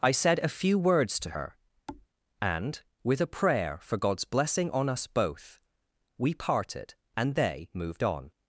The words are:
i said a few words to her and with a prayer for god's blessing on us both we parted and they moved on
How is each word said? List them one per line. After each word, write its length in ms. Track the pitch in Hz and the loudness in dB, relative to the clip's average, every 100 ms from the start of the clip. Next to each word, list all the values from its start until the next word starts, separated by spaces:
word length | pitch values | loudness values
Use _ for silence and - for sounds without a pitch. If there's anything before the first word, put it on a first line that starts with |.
i 60 | 127 | 2
said 300 | 135 170 165 | 4 2 2
a 100 | 151 | 0
few 300 | - 185 202 | 0 2 4
words 400 | 180 170 117 - | 4 4 2 -2
to 100 | 85 | -6
her 200 | 78 69 _ _ _ - - _ _ _ _ | -6 -8 _ _ _ -18 -18 _ _ _ _
and 400 | 101 85 90 - _ _ | -2 0 -4 -8 _ _
with 180 | 120 135 | -2 0
a 60 | 170 | 0
prayer 520 | - 190 127 82 73 | 2 2 2 0 -6
for 140 | - 107 | -6 -2
god's 260 | 101 95 | 0 -2
blessing 480 | - 123 151 - 175 | -2 0 0 0 -2
on 180 | 131 139 | 0 -2
us 200 | 127 - | -4 -2
both 520 | 123 92 71 - - _ _ _ _ _ - | 0 0 -2 -18 -20 _ _ _ _ _ -2
we 160 | 131 | -2
parted 640 | 170 - 127 95 - - - _ - | -2 -2 -2 -2 -10 -12 -20 _ -2
and 200 | 131 147 | 0 0
they 340 | 110 69 85 | 0 -2 -10
moved 320 | 90 85 82 | -6 -6 -2
on 260 | 113 76 69 _ | -2 -2 -10 _